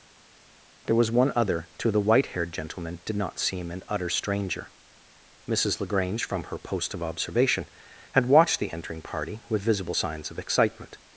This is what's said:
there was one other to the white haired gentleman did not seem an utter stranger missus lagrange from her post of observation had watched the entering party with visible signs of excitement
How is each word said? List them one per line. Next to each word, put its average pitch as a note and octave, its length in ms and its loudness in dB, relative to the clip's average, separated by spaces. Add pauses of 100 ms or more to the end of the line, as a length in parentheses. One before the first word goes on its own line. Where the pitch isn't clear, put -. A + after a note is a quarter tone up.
(840)
there A#2+ 120 2
was A2+ 160 4
one B2+ 200 6
other F#2 440 0
to A2+ 140 2
the G#2 80 4
white A2 280 4
haired E2+ 240 -4
gentleman E2 540 -8
did G#2 100 -4
not G2+ 220 -2
seem F2 320 -4
an F2+ 180 -8
utter F2+ 220 -2
stranger G2+ 600 -2 (760)
missus A2 340 0
lagrange F#2+ 440 0
from F2+ 220 -4
her E2+ 120 -8
post - 380 -4
of E2+ 80 -4
observation F2 640 0 (440)
had B2 140 2
watched D3+ 340 6
the F#2+ 120 -4
entering E2 300 -8
party E2+ 480 -6
with G#2+ 100 2
visible G2 340 0
signs D#2 380 -4
of D#2+ 80 -8
excitement - 600 0 (200)